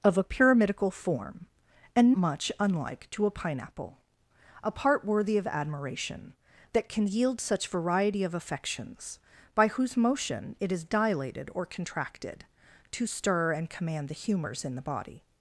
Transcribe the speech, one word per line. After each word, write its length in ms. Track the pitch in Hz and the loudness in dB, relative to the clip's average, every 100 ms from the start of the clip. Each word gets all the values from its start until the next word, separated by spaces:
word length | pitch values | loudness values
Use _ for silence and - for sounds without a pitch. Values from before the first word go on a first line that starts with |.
Of 140 | 208 185 | 6 4
a 60 | |
pyramidical 640 | 185 - 262 247 202 196 196 | 0 4 6 8 4 2 -2
form, 560 | - - 135 95 - 170 _ _ _ _ | 0 -2 -2 -4 -14 -20 _ _ _ _
and 160 | 247 240 214 | 6 6 6
much 360 | 175 143 - - | 2 0 -6 0
unlike 500 | 202 170 123 123 - | 0 0 -4 -10 -12
to 140 | - 208 | 0 0
a 40 | |
pineapple; 720 | 202 175 135 - - - - _ _ _ _ - - | 0 -6 -6 -8 -12 -12 -14 _ _ _ _ -20 -8
a 80 | 220 | -8
part 360 | - 277 294 202 | 0 2 2 2
worthy 320 | 208 208 208 | 0 2 0
of 100 | 180 | 0
admiration, 880 | 151 151 147 139 - - - - - _ - - | -4 -4 -6 -8 -8 -8 -10 -14 -20 _ -20 -2
that 160 | 226 - | -2 0
can 180 | 214 208 | 0 0
yield 320 | 208 254 240 | 2 0 0
such 280 | - 196 - | -2 -2 0
variety 540 | 180 170 180 202 202 | -2 0 2 2 0
of 120 | 185 | -2
affections, 840 | 170 - 147 - - 113 - - - _ - - | -4 -6 -8 -6 -8 -10 -14 -16 -16 _ -20 -4
by 140 | - 214 | 2 2
whose 280 | - 254 247 | 2 -2 2
motion 600 | 233 277 - 113 - - | 2 2 -4 -6 -8 -6
it 100 | 190 | -4
is 120 | 180 | -4
dilated 640 | 160 214 220 165 131 - 135 | 0 0 2 0 -2 -8 -8
or 100 | - | -6
contracted, 800 | 175 - 170 - 135 - - - - _ - - _ | -6 -8 -6 -6 -6 -8 -10 -10 -20 _ -20 -20 _
to 140 | - | -6
stir 480 | 233 - 202 175 165 | -4 -2 0 2 2
and 180 | 156 165 | 0 -4
command 400 | - 165 156 139 | -4 -4 -4 -6
the 60 | |
humours 500 | 151 - 196 147 127 | -6 -2 0 -2 -6
in 100 | 139 | -6
the 60 | 127 | -6
body. 420 | 139 127 - - _ _ | -4 -6 -6 -16 _ _